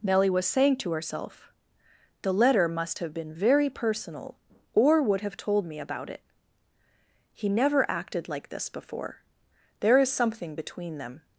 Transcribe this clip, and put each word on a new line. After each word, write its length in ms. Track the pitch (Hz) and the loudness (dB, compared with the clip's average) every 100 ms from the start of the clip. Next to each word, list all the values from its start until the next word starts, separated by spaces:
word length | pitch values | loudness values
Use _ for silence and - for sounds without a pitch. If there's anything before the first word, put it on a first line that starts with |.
Nellie 260 | 190 190 196 | 2 2 4
was 160 | 180 | 2
saying 320 | 180 262 277 262 | 0 2 4 2
to 140 | 180 | -2
herself: 600 | 160 - 151 - - - _ _ _ _ _ _ _ | -4 -4 -8 -8 -14 -20 _ _ _ _ _ _ _
"The 120 | 196 | -2
letter 340 | 190 247 233 170 | 4 4 6 2
must 320 | 165 165 - | 0 -4 -6
have 160 | 165 | -6
been 200 | 156 156 | -6 -8
very 380 | 160 208 285 285 | 0 2 4 2
personal 680 | 277 226 220 - 151 - - _ _ _ | 0 -2 -2 -8 -12 -12 -16 _ _ _
or 280 | 214 269 320 | 4 6 4
would 200 | 247 196 | 4 0
have 160 | 208 - | -2 -6
told 280 | - 208 | -2 -2
me 140 | 170 151 | -2 -10
about 300 | 143 135 - | -8 -8 -8
it. 140 | - _ _ _ _ _ _ _ _ _ _ _ | -12 _ _ _ _ _ _ _ _ _ _ _
He 180 | - 202 | -6 -2
never 400 | 202 277 294 - | 2 2 2 0
acted 380 | 175 180 170 160 | -4 -4 -8 -6
like 220 | 147 - | -10 -8
this 200 | - - | -10 -10
before. 540 | 147 - 156 - - _ _ _ _ _ _ | -12 -10 -8 -8 -12 _ _ _ _ _ _
There 180 | 208 262 | 4 4
is 120 | 262 | 4
something 440 | - 233 220 165 | 0 -2 -2 -2
between 440 | 151 - - 175 151 | -2 -2 -8 -8 -8
them." 280 | 123 156 _ | -10 -12 _